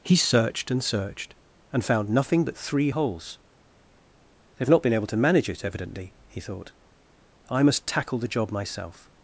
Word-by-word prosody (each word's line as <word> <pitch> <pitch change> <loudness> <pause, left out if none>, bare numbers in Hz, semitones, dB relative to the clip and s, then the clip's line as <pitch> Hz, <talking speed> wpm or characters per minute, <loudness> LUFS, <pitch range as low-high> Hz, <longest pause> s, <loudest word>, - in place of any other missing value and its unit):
He 180 - +5
searched 120 -8 +3
and 125 0 0
searched, 100 -4 -4 0.4
and - - -1
found 105 -2 0
nothing 140 +8 +2
but - - -7
three 145 0 0
holes. 135 - -4 1.2
"They've 130 - -3
not 165 +1 +7
been 125 -3 +3
able 110 -1 -1
to 110 - -4
manage 115 - +4
it, - - -8
evidently," 95 -1 -9
he - - -12
thought. - - -12 0.8
"I 130 +3 +1
must 145 -2 +4
tackle 125 - -2
the 120 - -4
job 115 -3 -3
myself." 100 -2 -8
120 Hz, 170 wpm, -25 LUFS, 105-140 Hz, 1.2 s, not